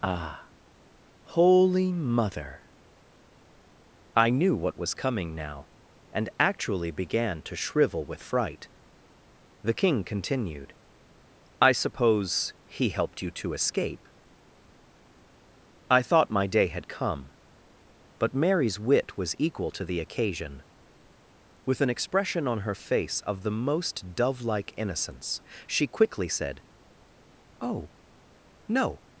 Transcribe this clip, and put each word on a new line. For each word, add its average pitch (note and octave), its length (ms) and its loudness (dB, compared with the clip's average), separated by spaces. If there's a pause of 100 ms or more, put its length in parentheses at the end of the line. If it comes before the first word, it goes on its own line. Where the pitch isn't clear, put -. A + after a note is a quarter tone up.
Ah! E2+ 480 -4 (760)
Holy F#3 640 6
Mother! A#2 800 -2 (1400)
I A#2 160 6
knew D3 240 4
what E2+ 200 -2
was F2 200 -4
coming F#2+ 400 -2
now, D2 320 -10 (440)
and G#2+ 160 0 (120)
actually G#2+ 500 0
began F#2+ 540 -2
to - 120 -10
shrivel F2 520 0
with D#2 160 -10
fright. G2 460 -4 (920)
The A2 140 0
king C#3+ 280 2
continued: F#2+ 720 -4 (880)
"I C3 100 8
suppose A2 840 2 (100)
he - 240 -2
helped F#2 320 -2
you F2+ 80 -4
to E2+ 240 -6
escape?" - 560 -4 (1800)
I B2+ 140 6
thought C#3+ 360 4
my G2 100 4
day G2+ 180 4
had D#2 320 -8
come, D2+ 380 -4 (840)
but A2+ 160 0
Mary's C#3 460 2
wit A2+ 400 2
was F2+ 180 -4
equal C3 320 -2
to F2+ 160 -6
the E2+ 140 -2
occasion. D#2+ 640 -4 (1000)
With C3 160 0
an C3 120 2
expression F3+ 560 -2
on A2 180 -2
her G#2 100 -2
face F#2+ 520 -2
of F#2+ 160 -4
the G#2+ 120 0
most B2+ 600 -4
dove B2 260 0
like A2 360 -4
innocence, D#2+ 640 -6 (260)
she - 320 -2
quickly G#2 280 2
said: C#2+ 360 -6 (1000)
"Oh! F3 300 -6 (760)
no! G#3 360 0 (160)